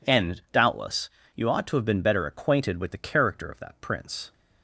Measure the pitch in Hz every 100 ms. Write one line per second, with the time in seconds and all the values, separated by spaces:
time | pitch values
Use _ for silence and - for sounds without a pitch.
0 | - 127 87 87 _ 123 117 55 50 -
1 | - _ _ - 113 156 - 143 110 101
2 | 104 101 73 - - 143 107 87 90 -
3 | - 156 117 - 85 - - - - -
4 | - - - _ _ _